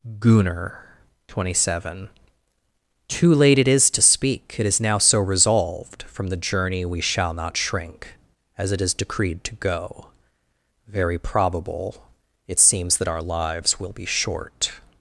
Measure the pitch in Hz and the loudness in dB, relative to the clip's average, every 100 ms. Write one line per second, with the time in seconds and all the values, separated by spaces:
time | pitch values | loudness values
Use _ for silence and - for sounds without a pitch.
0 | 117 107 117 110 92 87 90 - - - | -14 0 6 6 6 -2 -8 -10 -20 -20
1 | _ _ _ - 90 90 - 85 82 92 | _ _ _ -6 -2 0 0 -2 -6 -12
2 | 92 _ _ _ _ _ _ _ _ _ | -16 _ _ _ _ _ _ _ _ _
3 | - - 170 147 143 135 131 135 - - | -12 2 4 6 8 6 6 4 4 4
4 | - - 135 120 - - 104 - 110 104 | 2 4 0 -4 -8 -4 0 0 0 2
5 | - 110 98 95 110 110 85 85 - - | 4 4 2 2 4 4 0 -6 -14 -18
6 | - - 98 90 - 95 92 92 87 87 | -14 -8 -6 -4 -2 -2 -2 -2 -4 -4
7 | - - 87 82 82 - - 92 82 - | -2 -2 -2 -4 -6 -4 -4 -4 -6 -16
8 | - - _ _ _ - 98 98 92 - | -20 -20 _ _ _ -6 -4 -2 -2 -4
9 | - - 98 85 - 107 98 85 87 - | -6 -2 -4 -4 -10 -6 -4 -4 -8 -14
10 | - _ _ _ _ _ _ _ - 104 | -20 _ _ _ _ _ _ _ -8 -4
11 | 87 87 - 110 92 85 92 85 95 - | -2 -2 -2 0 0 -2 -8 -8 -10 -12
12 | _ _ _ _ - 92 - 98 87 - | _ _ _ _ -6 2 4 2 -2 -2
13 | 90 82 87 85 80 82 - - 92 - | -2 -4 -4 -4 -2 -2 -4 -4 -6 -10
14 | - - - 85 - _ - - _ _ | -6 -4 -4 -6 -10 _ -6 -6 _ _